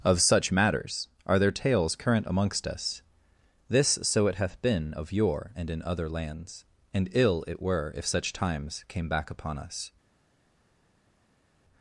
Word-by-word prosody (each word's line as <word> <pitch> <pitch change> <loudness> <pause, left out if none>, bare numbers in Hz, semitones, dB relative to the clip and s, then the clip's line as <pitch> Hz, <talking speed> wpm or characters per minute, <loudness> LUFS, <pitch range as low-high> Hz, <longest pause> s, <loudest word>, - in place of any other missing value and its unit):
Of 90 -1 +5
such - - +6
matters - - +2 0.2
are 95 - +4
there 100 +1 +5
tales 120 -13 +1
current 115 -3 +1
amongst 95 +2 0
us - - -4 0.7
this 135 +5 +5
so 105 -2 +4
it 90 - 0
hath 95 -3 -4
been 85 -11 0
of 75 +3 -9
yore 110 +2 0
and 85 -2 -7
in 80 -1 -6
other 85 -1 -4
lands; 80 +2 -9 0.3
and 95 -2 0
ill 120 -10 +3
it 85 - -8
were 90 -5 -2
if - - -7
such - - 0
times 80 -5 -4
came 85 -2 -6
back 80 -1 -2
upon 75 -3 -8
us." - - -8
90 Hz, 160 wpm, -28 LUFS, 80-100 Hz, 0.7 s, such